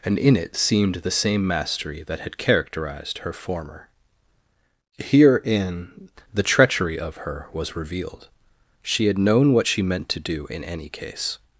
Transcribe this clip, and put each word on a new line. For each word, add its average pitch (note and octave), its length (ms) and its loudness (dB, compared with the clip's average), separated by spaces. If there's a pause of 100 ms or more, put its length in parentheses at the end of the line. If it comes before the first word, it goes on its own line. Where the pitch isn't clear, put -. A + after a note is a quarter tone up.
And G2+ 140 0
in C3+ 180 6
it - 220 -4
seemed G2 460 0
the F#2 120 -4
same G#2 360 0
mastery D2+ 580 -4
that D#2+ 160 -8
had - 160 -10
characterized D2+ 800 -2
her E2 140 -8
former. D#2+ 540 -10 (1080)
Herein A2 1120 4 (240)
the G2+ 100 0
treachery F2 560 2
of - 180 -8
her C#2+ 360 -10
was D#2+ 240 -6
revealed. E2 500 -8 (540)
She - 240 -2
had G2 120 2
known A#2 360 6
what A2+ 140 4
she - 140 -2
meant F2+ 280 -2
to E2 100 -4
do D2+ 300 -6
in E2 140 -8
any D#2+ 260 -10
case. - 480 -8 (220)